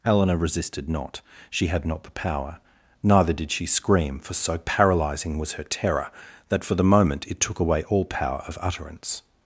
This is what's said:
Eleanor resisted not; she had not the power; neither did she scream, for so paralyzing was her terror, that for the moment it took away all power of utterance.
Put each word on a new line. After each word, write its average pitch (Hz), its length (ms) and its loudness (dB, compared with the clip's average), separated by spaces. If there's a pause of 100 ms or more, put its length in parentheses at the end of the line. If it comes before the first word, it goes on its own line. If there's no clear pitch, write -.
Eleanor 98 340 4
resisted 80 520 -4
not; 76 320 -6 (280)
she - 180 -2
had 87 180 -2
not 78 180 -4
the - 80 -20
power; 76 460 -6 (460)
neither 95 300 6
did - 180 -4
she - 140 -4
scream, 78 540 0
for - 140 -12
so - 240 -4
paralyzing 82 800 2
was 76 160 -6
her 78 100 -10
terror, 73 460 -2 (400)
that 95 140 0
for - 120 -2
the 90 80 2
moment 95 440 4
it 90 120 -10
took - 200 -2
away 80 240 2
all 98 220 0
power - 420 -4
of 80 140 -12
utterance. 82 600 -8 (240)